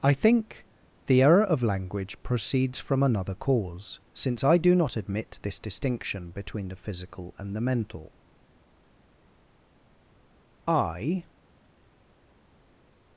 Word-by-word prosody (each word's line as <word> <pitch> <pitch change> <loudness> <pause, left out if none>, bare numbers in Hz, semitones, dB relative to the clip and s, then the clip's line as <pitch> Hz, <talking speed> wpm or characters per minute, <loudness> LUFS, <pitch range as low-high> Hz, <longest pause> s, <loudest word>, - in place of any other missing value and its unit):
I 140 +1 +6
think 220 - +2 0.4
the 130 -1 +5
error 165 +10 +8
of 165 -10 +1
language 100 -2 -3
proceeds 125 +3 +1
from 135 -1 0
another 100 -8 0
cause, 100 -6 -2
since 125 -2 0
I 160 +5 +7
do 180 +1 +5
not 165 -10 +2
admit 105 +1 -5
this 100 -1 0
distinction 105 -5 -3
between 100 +1 -7
the 95 - -10
physical 90 -2 -9
and 100 +1 -8
the 110 - -4
mental. 115 -10 -3 2.5
I 160 - -1
115 Hz, 110 wpm, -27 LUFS, 95-135 Hz, 2.5 s, error